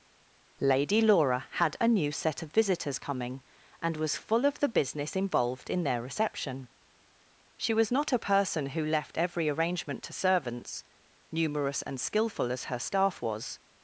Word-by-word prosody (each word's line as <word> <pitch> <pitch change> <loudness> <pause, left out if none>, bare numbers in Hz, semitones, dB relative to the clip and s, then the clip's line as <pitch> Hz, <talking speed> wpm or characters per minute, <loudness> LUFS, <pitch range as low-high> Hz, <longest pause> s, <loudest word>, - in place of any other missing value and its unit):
Lady 140 +10 +4
Laura 155 - +4
had 165 -3 +1
a 230 - +3
new 180 -11 +3
set 160 +1 -2
of 155 - -11
visitors 180 -11 +1
coming, 130 -1 -5 0.4
and 165 -1 -1
was 155 -1 -1
full 230 +5 +1
of 285 - +2
the 290 - +3
business 145 - -1
involved 130 -10 0
in 180 -1 0
their 125 -5 0
reception. 135 - -3 0.9
She 225 - 0
was 225 +1 +3
not 290 +3 +1
a 250 - +3
person 195 -8 +1
who 155 +2 -2
left 155 0 -1
every 170 -1 0
arrangement 165 +4 -1
to - - -9
servants, 160 -11 0 0.5
numerous 150 -4 0
and 135 -2 -7
skilful 215 - 0
as 125 - -4
her 125 -1 -4
staff 195 +6 +1
was. 110 0 -4
160 Hz, 160 wpm, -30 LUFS, 135-195 Hz, 0.9 s, Lady